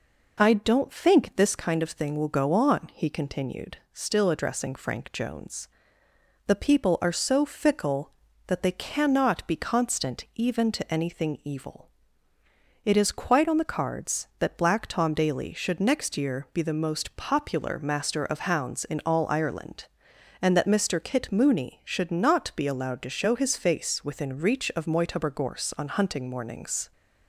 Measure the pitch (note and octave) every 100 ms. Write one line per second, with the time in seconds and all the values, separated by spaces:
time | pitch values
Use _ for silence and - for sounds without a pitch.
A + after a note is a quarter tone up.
0 | _ _ _ - G#3+ G#3+ - B3 - -
1 | E4+ F#4 - - G3+ - - - - -
2 | D3 D3+ D3+ C#3+ C#3 F#3 C#4+ A3 - -
3 | D3+ - C#3 - C3+ - - - _ -
4 | - G#3+ G3 D#3 - - C3+ C3+ - -
5 | - - A2+ D#2 - - - _ _ _
6 | _ _ _ _ - G3+ - C#4+ F#3+ E3+
7 | F3 - - C4+ D4 - D4+ C#4+ D3 C#3
8 | - _ _ _ - F3+ F#3 - - -
9 | D4 C4+ C4 F3 - E3 - A#3 A#3+ -
10 | C3+ B2 - - A#3+ A#3+ A3+ - - D#3+
11 | E3+ - D#3 D3 D3 C3+ - - - _
12 | _ _ _ _ _ _ _ _ - G3+
13 | G#3 - - C4+ D#4+ D#4 - - C3 A#2+
14 | - - - _ E3 - E3+ G#3+ - -
15 | D#3+ D#3 D#3 C3 D#3+ E3 - E3+ G3+ D4+
16 | - - C#3 B2+ C#3+ F3 D#3+ D#3 D#3+ D#3
17 | - - - D4 - D#3+ - - C#3+ D3
18 | - D#3 C#3+ D3+ - E3 B2 C3+ - D#3
19 | - E3 D#3 D#3 D3+ - - - - _
20 | _ - - - F#3 F3+ - G#3 - E3
21 | - B3+ - G3+ C#4+ F#3+ B2 _ - -
22 | F3 E3+ B3 E4+ - - C#3+ C3 C3 B2+
23 | C3 - G3+ A#3+ C4+ - F3+ D#3 - -
24 | C#3+ - C#3 C3+ F3+ C4 - - D#3+ D#3+
25 | E3+ E3 D3+ C3 C3+ - - - C#3+ -
26 | G3 C#3+ B2+ B2+ A#2 B2 - - - _
27 | _ _